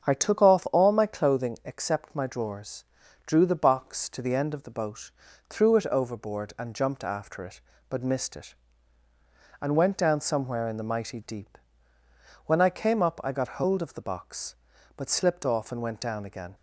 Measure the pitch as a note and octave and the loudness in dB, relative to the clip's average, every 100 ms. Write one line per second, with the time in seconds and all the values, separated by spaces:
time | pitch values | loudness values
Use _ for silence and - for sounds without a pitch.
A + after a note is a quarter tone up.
0 | - C#3 - G#3 G3 F#3 - E3 G3 G#3+ | 0 0 0 6 8 8 4 4 6 4
1 | G#3+ - D3 C3+ B2 A#2 - - - D#3 | 0 2 2 2 0 -6 -12 -10 -2 -2
2 | - D3+ C3 B2+ A2 G2+ G#2 - _ _ | -2 -6 -4 -4 -4 -6 -12 -18 _ _
3 | _ _ - D#3 F3 E3+ C#3 C3 - - | _ _ 2 4 4 4 4 4 -2 -10
4 | - - B2+ B2+ D3+ C#3+ B2 A2+ G#2+ G#2+ | -10 -6 -2 0 0 -6 -8 -6 -6 -8
5 | - _ - - _ - A3 A3 E3+ C3+ | -18 _ -20 -20 _ 2 4 4 2 -2
6 | B2 A2+ G#2+ G#2 G#2 - A#2+ G#2+ C3+ C3+ | -2 -6 -6 -6 -6 -8 -10 -2 -2 -2
7 | F#2 G2+ G2+ - F#2 - _ _ _ B2+ | -6 -6 -8 -12 -12 -14 _ _ _ -4
8 | B2+ C3 - - - _ _ _ _ _ | -2 -2 -4 -10 -16 _ _ _ _ _
9 | _ _ _ _ - - C#3+ D3+ F#3 F#3+ | _ _ _ _ -20 -8 0 2 2 2
10 | E3 D3+ - C#3+ C3 A#2+ A2+ A2 A2 A#2 | 0 0 0 -2 -2 -4 -4 -4 -4 -4
11 | A2 A#2+ - G#2+ G2 - _ _ _ _ | -4 -12 -10 -12 -12 -20 _ _ _ _
12 | _ _ - - - D#3+ F#3 F#3 A3 A3+ | _ _ -20 -20 -2 2 2 2 0 2
13 | E3+ - C3+ B2+ B2+ - F3+ F#3+ E3 - | 0 -2 -6 -4 -6 -2 -2 -2 -4 -8
14 | - F#2 - - - - _ _ _ - | -8 -8 -8 -14 -14 -16 _ _ _ -12
15 | C#3 - F3+ E3+ C#3 A2+ - A#2+ A#2 A2 | -6 0 0 0 0 0 -2 -6 -6 -6
16 | A#2+ G#2+ G2+ G2 F2+ G2 | -6 -6 -8 -10 -12 -14